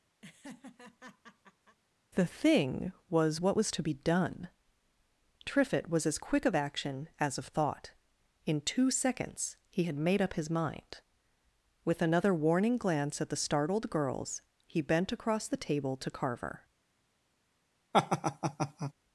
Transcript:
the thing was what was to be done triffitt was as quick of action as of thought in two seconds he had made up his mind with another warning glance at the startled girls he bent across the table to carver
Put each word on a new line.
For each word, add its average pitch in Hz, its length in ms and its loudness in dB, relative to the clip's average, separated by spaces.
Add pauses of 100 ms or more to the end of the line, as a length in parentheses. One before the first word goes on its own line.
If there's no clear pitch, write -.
(2250)
the 180 100 4
thing 185 680 2 (180)
was 160 320 2
what 185 160 0
was 214 160 0
to - 120 -6
be 156 100 -2
done 175 560 0 (960)
triffitt - 440 0
was 165 160 0
as 170 140 0
quick - 280 -2
of 185 100 2
action 143 540 -4 (100)
as 147 180 0
of 139 80 -8
thought - 480 -2 (520)
in 151 160 2
two 262 280 2
seconds - 680 -4 (120)
he - 140 -2
had 170 120 -2
made 175 260 2
up 185 120 0
his 156 160 -4
mind 160 520 -4 (840)
with 165 160 2
another 175 320 4
warning 175 440 4
glance 151 440 0
at 151 80 -4
the 151 60 -2
startled 165 560 0
girls 127 500 -2 (240)
he - 160 -2
bent 165 300 2
across 220 360 -4
the 269 100 -2
table 143 400 -2
to - 120 -6
carver - 560 -6 (2500)